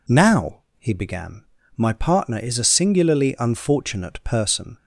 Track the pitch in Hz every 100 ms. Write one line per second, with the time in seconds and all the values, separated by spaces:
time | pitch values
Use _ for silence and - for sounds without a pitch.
0 | - 127 208 202 78 - _ _ - 95
1 | 95 90 85 101 _ _ _ - 113 110
2 | - 190 - 110 117 120 113 - 190 185
3 | 165 147 135 - 120 117 - 143 - 101
4 | 90 - - 117 104 - 110 113